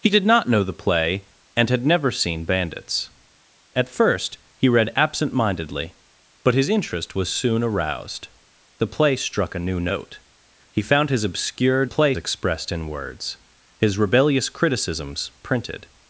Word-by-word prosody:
He 220 - +5
did 210 -1 +5
not 230 - +5
know 110 -4 +4
the 95 -1 -5
play 85 +4 0 0.3
and 120 0 +4
had 125 0 +1
never 155 -3 +4
seen 85 -7 -1
bandits. 90 -1 -2 0.6
At - - +1
first - - +1 0.2
he 130 - +4
read 115 -3 +4
absent 155 -1 +2
mindedly, 95 - -2 0.5
but 125 -1 +4
his 135 0 +3
interest 160 - -2
was 95 -2 -2
soon 115 0 +1
aroused. 110 -4 -3 0.5
The - - +1
play 150 -3 +2
struck 100 -6 -2
a 90 - -5
new 90 +1 -3
note. 85 0 -5 0.5
He 105 - -1
found 145 +7 +3
his 125 -5 +1
obscure 130 +7 +1
play 145 +2 +2
expressed - - -3
in 80 -2 -5
words; 75 -3 -7 0.4
his 105 -3 +2
rebellious 130 +5 +4
criticisms 75 -3 -2
printed. - - -4
115 Hz, 155 wpm, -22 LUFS, 90-135 Hz, 0.6 s, He